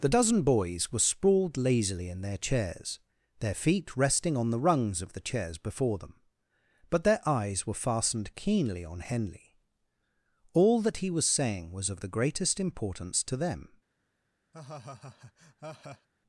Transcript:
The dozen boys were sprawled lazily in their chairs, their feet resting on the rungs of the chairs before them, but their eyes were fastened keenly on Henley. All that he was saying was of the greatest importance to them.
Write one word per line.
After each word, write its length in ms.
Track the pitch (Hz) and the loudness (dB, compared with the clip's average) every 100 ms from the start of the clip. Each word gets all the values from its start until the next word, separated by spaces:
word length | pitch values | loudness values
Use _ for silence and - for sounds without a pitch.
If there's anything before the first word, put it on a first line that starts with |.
The 80 | - | 4
dozen 360 | 233 226 226 | 4 6 4
boys 500 | 139 117 90 87 - | 4 4 2 -4 -4
were 120 | 113 | 0
sprawled 520 | - - 196 190 185 131 | 0 2 4 4 2 0
lazily 520 | 127 120 101 90 90 | 2 4 2 -2 -6
in 120 | 90 | -6
their 160 | 98 101 | -6 -4
chairs, 640 | - 131 92 - - - _ _ _ _ | 0 0 0 -6 -10 -12 _ _ _ _
their 140 | 110 | -4
feet 420 | 90 156 190 - 127 | 0 2 2 -2 0
resting 400 | 135 - 175 135 | 2 2 0 0
on 120 | 117 | 0
the 100 | 117 | 2
rungs 420 | 160 151 110 95 | 4 4 2 -2
of 100 | 92 | -6
the 80 | - | -10
chairs 380 | - 123 85 82 | -4 -4 -4 -6
before 420 | 110 - 131 98 | -10 -2 -2 -2
them, 220 | - - _ _ _ _ _ _ - | -8 -20 _ _ _ _ _ _ -2
but 140 | 170 | 2
their 180 | 208 214 151 | 4 2 2
eyes 400 | 131 101 95 - | 0 0 -4 -4
were 60 | |
fastened 600 | 104 131 113 - 113 101 | -4 -2 0 0 -2 -6
keenly 500 | - 196 208 127 90 | -4 0 2 0 -4
on 160 | 85 87 | -8 -10
Henley. 560 | - 120 101 - _ _ _ _ _ _ _ _ _ _ _ | -4 -2 -2 -6 _ _ _ _ _ _ _ _ _ _ _
All 280 | 165 202 233 | 4 6 6
that 140 | 214 - | 2 -2
he 140 | 190 | -2
was 160 | 165 - | 0 0
saying 460 | - 127 98 82 | 0 0 -2 -8
was 160 | 92 95 | -6 -6
of 100 | 90 | -6
the 80 | 98 | -4
greatest 540 | 110 135 - 185 - | 0 0 0 -2 0
importance 640 | 185 - 104 90 90 - | -4 -4 -6 -6 -6 -4
to 100 | - | -4
them. 400 | 131 170 80 69 _ _ _ _ _ _ _ _ 160 139 151 120 127 135 - 110 _ 160 _ 156 151 143 135 _ _ | -4 -4 -6 -12 _ _ _ _ _ _ _ _ -20 -16 -16 -14 -16 -18 -20 -20 _ -20 _ -16 -16 -18 -20 _ _